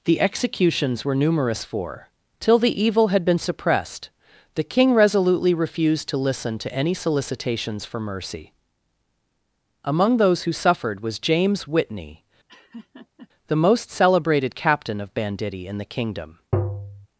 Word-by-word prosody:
The 165 Hz, -, +3 dB
executions 170 Hz, -, 0 dB
were 140 Hz, -, 0 dB
numerous 140 Hz, -5 st, 0 dB
for, -, -, -8 dB, 0.3 s
till 230 Hz, +1 st, +5 dB
the 240 Hz, -3 st, +1 dB
evil 225 Hz, 0 st, +4 dB
had 195 Hz, -1 st, +2 dB
been 175 Hz, 0 st, +3 dB
suppressed, -, -, -2 dB, 0.5 s
the 155 Hz, -, -1 dB
King 255 Hz, +10 st, +4 dB
resolutely 185 Hz, -4 st, +4 dB
refused 160 Hz, -2 st, -1 dB
to 145 Hz, -, -2 dB
listen 130 Hz, -4 st, -3 dB
to 105 Hz, -, -8 dB
any 150 Hz, +8 st, -1 dB
solicitations 125 Hz, -, -3 dB
for 120 Hz, -, -9 dB
mercy. 95 Hz, -7 st, -9 dB, 1.3 s
Among 190 Hz, -, +2 dB
those 185 Hz, -5 st, +3 dB
who 170 Hz, -, -2 dB
suffered 120 Hz, -, 0 dB
was 110 Hz, -2 st, -5 dB
James 175 Hz, -, +1 dB
Whitney, 105 Hz, -, -4 dB, 1.2 s
the 155 Hz, -, -1 dB
most 210 Hz, +10 st, +3 dB
celebrated 165 Hz, -8 st, +3 dB
captain 150 Hz, -9 st, 0 dB
of 100 Hz, -1 st, -11 dB
banditti 100 Hz, -3 st, -6 dB
in 100 Hz, +1 st, -8 dB
the 105 Hz, -, -8 dB
kingdom. 95 Hz, -, -7 dB
155 Hz, 135 wpm, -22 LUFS, 110-180 Hz, 1.3 s, till